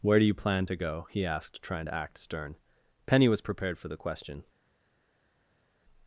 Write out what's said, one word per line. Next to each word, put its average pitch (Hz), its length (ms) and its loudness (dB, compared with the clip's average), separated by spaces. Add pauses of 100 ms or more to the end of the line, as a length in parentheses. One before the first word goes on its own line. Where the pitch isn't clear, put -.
"Where 104 160 6
do 107 80 8
you 107 80 4
plan 95 320 0
to 92 140 -4
go?" 80 320 -6
he 101 160 -2
asked, 78 360 -6
trying 82 240 -6
to 80 100 -6
act 78 240 -8
stern. 76 380 -8 (500)
Penny 131 200 6
was 107 140 4
prepared 95 380 -4
for 82 100 -12
the 80 80 -8
question. 76 460 -8 (1600)